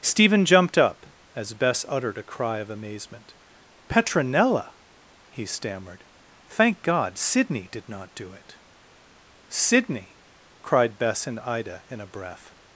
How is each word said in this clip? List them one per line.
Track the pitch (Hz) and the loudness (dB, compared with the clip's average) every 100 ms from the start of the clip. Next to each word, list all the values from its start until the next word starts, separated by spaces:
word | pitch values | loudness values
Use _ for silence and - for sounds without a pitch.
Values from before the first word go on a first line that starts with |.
Stephen | - - 214 208 | 0 4 6 6
jumped | 185 185 180 - | 6 6 6 2
up, | 120 - - - _ | 2 0 -20 -20 _
as | - 107 | -12 -12
Bess | 110 127 123 - | 0 0 0 -4
uttered | 139 123 104 | -4 -4 -8
a | |
cry | - - 117 110 | -14 -6 -6 -4
of | 104 | -8
amazement. | 107 107 107 - 110 - - - - - - - | -10 -12 -12 -14 -18 -20 -20 -20 -20 -20 -20 0
"Petronella," | - - 175 131 143 254 170 - - _ - _ _ - | 0 2 -2 0 2 2 0 -4 -18 _ -20 _ _ -18
he | - | -10
stammered. | 101 - 113 98 92 92 - - - - - | -8 -6 -8 -10 -12 -20 -20 -20 -20 -20 -10
"Thank | - 226 202 | 2 2 2
God! | - 170 98 - | 0 0 0 -2
Sidney | - 247 262 131 92 | 0 2 0 -4 -8
did | 113 - | -14 -12
not | 101 92 | -14 -14
do | - 95 | -14 -16
it. | - - - - - - - - - - - - | -16 -20 -20 -20 -20 -20 -20 -20 -20 -20 -20 -8
"Sidney!" | - - 240 240 123 95 - - _ _ _ | 0 4 4 2 -8 -8 -20 -20 _ _ _
cried | - 139 120 104 | 2 4 4 0
Bess | 117 104 - | -2 -2 -6
and | 113 | -8
Ida | 123 117 101 90 - | -6 -6 -8 -14 -16
in | 117 | -16
a | 98 | -14
breath. | 98 92 85 - - _ | -14 -14 -14 -20 -20 _